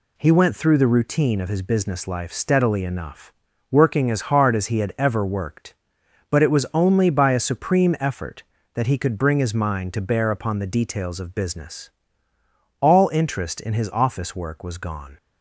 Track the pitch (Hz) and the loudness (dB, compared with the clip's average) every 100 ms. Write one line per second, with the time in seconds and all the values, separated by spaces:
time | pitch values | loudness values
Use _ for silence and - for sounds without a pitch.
0 | _ _ 156 165 180 107 160 151 131 120 | _ _ 4 4 4 2 2 4 4 4
1 | 117 - 139 104 92 101 92 110 101 92 | 2 0 0 0 -2 -4 -2 -2 -2 -6
2 | - 90 85 - - 139 120 104 92 90 | -6 -6 -8 -10 0 2 2 0 -2 -4
3 | 78 - - _ _ _ _ 135 156 151 | -8 -12 -20 _ _ _ _ 4 4 2
4 | 127 107 - 143 131 113 101 113 101 - | 0 -2 0 2 4 2 -2 -2 -2 -2
5 | 135 113 98 98 80 - - _ _ _ | -2 0 -2 -4 -6 -10 -20 _ _ _
6 | _ _ _ 147 147 147 123 160 180 190 | _ _ _ 2 4 2 0 0 2 4
7 | 185 143 135 123 - 123 - 185 180 160 | 2 4 2 2 -2 -6 0 2 2 0
8 | 139 - 78 - _ _ _ - 113 139 | -4 -6 -12 -14 _ _ _ -4 -2 0
9 | 135 104 143 143 123 110 107 98 92 - | -2 0 0 2 0 0 -2 -2 -4 -6
10 | 92 113 110 104 113 104 98 117 113 107 | -2 0 0 -2 -4 -4 -2 -4 -4 -6
11 | 90 87 87 107 90 82 73 - - _ | -6 -8 -8 -6 -6 -6 -12 -16 -20 _
12 | _ _ _ _ _ _ _ _ 147 185 | _ _ _ _ _ _ _ _ 4 6
13 | 196 156 160 - 85 - 110 110 107 110 | 4 0 -2 -4 -6 -6 -4 -2 -2 0
14 | 127 - 87 92 82 80 90 87 90 76 | -2 -2 -8 -8 -8 -8 -10 -8 -8 -8
15 | 69 71 _ _ | -12 -20 _ _